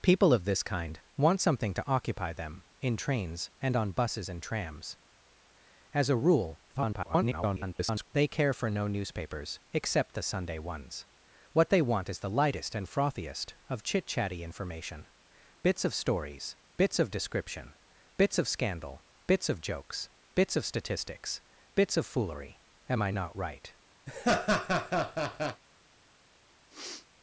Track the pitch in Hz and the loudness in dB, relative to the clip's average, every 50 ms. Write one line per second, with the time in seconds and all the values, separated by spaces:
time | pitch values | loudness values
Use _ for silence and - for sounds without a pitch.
0 | - - 180 - 202 165 131 101 87 101 98 - - - 107 87 82 76 80 - | 8 6 6 8 8 8 8 6 6 2 0 0 0 -2 -2 -4 -2 -4 -8 -10
1 | - - _ - 139 160 190 190 - 190 143 - - 101 95 - - - 135 127 | -12 -10 _ 4 4 4 4 4 2 2 2 2 0 -2 -2 -2 0 0 0 0
2 | - - 104 - 95 82 82 82 80 78 78 - - - - _ - 127 117 104 | 0 -2 -4 -2 -4 -4 -4 -6 -8 -8 -8 -12 -16 -20 -12 _ -2 -2 -2 0
3 | - - 135 117 95 82 82 87 - - _ _ - 131 120 120 110 101 92 - | 0 0 0 0 -2 -4 -4 -6 -8 -10 _ _ -2 0 2 2 0 2 2 0
4 | 120 113 - 113 90 - 90 85 - - 113 107 90 80 76 78 - - - _ | 0 0 0 -6 -6 -6 -8 -8 -6 -4 -4 -4 -4 -6 -8 -10 -12 -14 -14 _
5 | _ - _ _ _ _ - _ _ _ _ - - - - - - - - 143 | _ -20 _ _ _ _ -20 _ _ _ _ -20 -20 -20 -20 -20 -20 -2 0 2
6 | 135 120 139 117 120 170 175 123 90 80 78 - _ _ - 127 113 110 104 - | 4 4 2 4 6 6 6 6 4 0 -6 -12 _ _ -4 -2 0 0 0 -2
7 | 92 - - 170 185 117 127 - - 104 98 92 95 92 87 - 90 - 110 104 | -2 0 2 2 2 2 0 2 2 0 2 0 -2 -4 -2 -2 0 0 0 -2
8 | - _ - 147 147 143 - - 147 143 131 - - 110 104 104 104 104 101 101 | -4 _ 2 2 2 2 2 2 2 2 2 0 0 0 0 0 0 0 0 -2
9 | 101 - - - 80 - - 76 73 - - - _ - - 160 - - - 151 | -2 -4 -4 -6 -6 -6 -6 -8 -8 -8 -10 -14 _ -4 -4 -2 -2 2 0 0
10 | 127 - - 107 - - - 95 90 85 82 80 78 87 82 78 65 62 - - | 0 0 -4 -6 -4 -4 -4 -4 -4 -4 -6 -6 -6 -6 -8 -8 -10 -12 -14 -14
11 | - _ _ _ - - - - - - - 160 165 - 202 180 147 120 117 98 | -16 _ _ _ -20 -20 -20 -20 -20 0 4 4 4 6 6 4 4 4 2 0
12 | 90 - 92 - - 98 101 131 147 147 110 85 - - - 110 98 - - 139 | 0 -2 -6 -4 -4 0 2 2 2 2 2 -2 -6 -4 -4 -6 -6 -2 0 0
13 | 139 143 - - 82 71 69 - - - - - _ - 135 110 - - - 190 | 0 0 0 -4 -8 -6 -8 -8 -10 -10 -12 -20 _ -8 -8 -6 -4 0 0 0
14 | - - - 127 107 92 92 85 85 82 - - 95 90 82 82 - - 82 78 | -2 0 -2 0 0 0 -2 -4 -6 -8 -8 -6 -8 -6 -6 -8 -10 -10 -10 -12
15 | 78 - _ _ _ _ - - - - - _ - 175 190 - - 156 - - | -14 -16 _ _ _ _ -20 -20 -20 -20 -20 _ 0 0 2 2 0 -2 -2 0
16 | - - 110 87 78 73 71 67 - - - _ _ _ _ - 185 196 - - | 0 2 2 2 0 -4 -8 -10 -12 -12 -14 _ _ _ _ 2 2 2 4 0
17 | 156 101 - 95 - - - 104 - - - 85 - - - - _ _ - - | 0 0 0 -4 -4 0 -2 -2 -2 -2 -10 -10 -10 -14 -18 -20 _ _ -20 -20
18 | - - _ - 196 196 - - 143 - - - 127 104 87 85 80 69 67 - | -20 -16 _ 2 2 4 4 0 0 0 -2 -2 -2 -2 -2 -4 -6 -8 -10 -12
19 | - _ _ _ _ - 185 185 - - 104 85 - - - 67 - _ - - | -18 _ _ _ _ 2 2 2 2 -2 -2 -2 -2 -4 -4 -4 -6 _ -10 -10
20 | - - - - _ _ _ - 190 - - 147 117 - - 110 - - 101 - | -10 -12 -16 -20 _ _ _ 2 2 2 2 -2 -2 0 -4 -4 -2 -2 -4 -4
21 | - - - - - - - - _ _ - - - _ _ - 202 - - 175 | -4 -8 -10 -10 -8 -8 -8 -8 _ _ -20 -20 -20 _ _ 4 4 4 4 0
22 | 131 - - 135 110 85 76 71 71 71 - - _ _ _ _ _ - 131 113 | 0 2 0 0 0 0 -2 -8 -10 -12 -16 -20 _ _ _ _ _ -2 0 2
23 | 104 98 98 98 92 82 - 95 92 80 71 - - - - - _ _ - - | 2 2 0 -2 -4 -4 -4 -4 -4 -4 -6 -10 -16 -20 -20 -20 _ _ -20 -20
24 | _ - - - - 240 - - - - 202 - - - 190 151 - - 190 175 | _ -14 -14 -2 0 2 2 2 2 0 0 0 0 0 -2 -2 0 -2 -2 -2
25 | 139 - - 170 151 127 - - 156 139 113 - _ _ _ _ _ _ _ _ | -2 -2 -2 -4 -4 -4 -4 -4 -6 -6 -6 -8 _ _ _ _ _ _ _ _
26 | _ _ _ _ _ _ _ _ _ _ _ _ _ _ - - - - - - | _ _ _ _ _ _ _ _ _ _ _ _ _ _ -16 -14 -12 -12 -12 -14
27 | - _ _ - | -16 _ _ -20